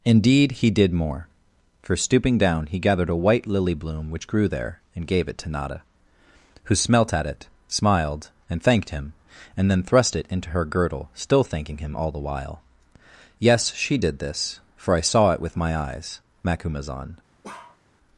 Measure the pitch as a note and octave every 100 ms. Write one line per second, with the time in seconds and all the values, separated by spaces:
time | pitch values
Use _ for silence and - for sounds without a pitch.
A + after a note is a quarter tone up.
0 | A#2+ A2+ A2 C#3 C#3+ B2 A#2 G2+ G2 F2
1 | D#2 C#2+ - _ _ _ _ _ - F2+
2 | - B2+ C3 A#2 F#2+ E2 D#2 F2+ G2+ F#2
3 | E2+ E2+ F#2 A#2+ A2 G2 F2+ D#2 D#2 D#2
4 | D#2 E2 - G#2+ G2+ C#2 A#1 - _ -
5 | D#2+ F#2 D#2 - F2 D2+ C#2 - _ _
6 | _ _ _ _ _ _ - - - A#2+
7 | A2 E2+ D2 C#2+ - _ _ - G#2 F#2+
8 | D2+ D2+ - _ _ E2+ - A#2 - D2+
9 | C#2+ - _ - - - G2 F#2 F2+ B2+
10 | B2 E2 - F#2 E2+ F2 D#2 F2+ E2+ C#2
11 | C#2 - - C#3 B2 D#2+ D2 D2 D2+ B1
12 | D#2+ D2 C#2+ C#2+ C#2+ - _ _ _ _
13 | _ - - _ A#2 A#2 - - - C#3+
14 | E2+ C#2 C#2+ - - - _ _ - E2+
15 | - A2+ G#2 E2 E2+ F2+ E2 D#2+ C#2+ B1+
16 | - - _ _ F2+ E2 E2+ D2 C#2 C2
17 | C2+ E2+ _ _ - - - _ _ _
18 | _